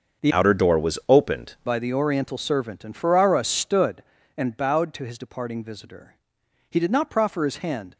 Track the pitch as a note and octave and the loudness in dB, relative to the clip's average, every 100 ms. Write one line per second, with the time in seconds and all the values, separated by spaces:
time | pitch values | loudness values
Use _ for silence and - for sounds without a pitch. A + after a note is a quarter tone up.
0 | _ _ D3 A2+ G2 F#2+ F2+ D#2+ D#2+ D#2 | _ _ 0 4 4 4 4 4 0 -4
1 | - C#3 C#3+ C2 A1+ - B2 A#2 A#2+ C3 | 6 6 6 -6 -8 -10 -6 -4 -4 -2
2 | D3 C#3 C3 C3 - C#3+ A2+ F#2+ G#2+ A2 | -2 -2 -4 -8 -4 -4 -4 -12 -14 -6
3 | E3+ F3+ G3 D#3 A2 - - G3 C#3 F#2 | 2 4 4 2 0 -4 0 0 0 -2
4 | _ _ _ - B2+ A2+ C3+ D3+ E3+ - | _ _ _ -6 -6 -2 -2 0 -2 -8
5 | B2 A#2 B2 - A#2+ A2+ A2 G#2 - F#2+ | -12 -12 -12 -10 -8 -8 -10 -14 -16 -20
6 | - _ _ _ _ _ _ F3 E3+ B3+ | -20 _ _ _ _ _ _ -2 0 0
7 | D#4 A3+ G#3+ F#3 D3 - F3 B2+ F#2+ | 0 0 0 0 -4 -4 -6 -6 -8